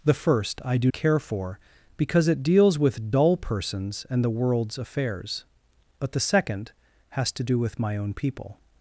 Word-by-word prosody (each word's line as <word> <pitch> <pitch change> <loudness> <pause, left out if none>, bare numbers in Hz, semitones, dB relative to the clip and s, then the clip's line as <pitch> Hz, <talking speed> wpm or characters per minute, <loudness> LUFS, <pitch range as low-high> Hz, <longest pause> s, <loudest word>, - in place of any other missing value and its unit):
The 150 0 +5
first 105 -5 0
I 125 0 +1
do 125 +1 +3
care 155 +1 +2
for 95 -7 -6 0.4
because 170 +2 +3
it 150 -5 +2
deals 190 +1 +6
with 115 -7 0
dull 155 +8 +5
persons 100 - -5
and 125 -1 +1
the 120 - +1
world's 115 0 -1
affairs, 115 - -5 0.5
but 135 -2 -5
the 140 - -2
second 115 - +1 0.4
has 130 -4 -1
to 130 - -6
do 125 0 +1
with 115 -2 -3
my 105 -2 -2
own 105 0 -4
people. 105 -4 -7
125 Hz, 175 wpm, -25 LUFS, 105-145 Hz, 0.5 s, deals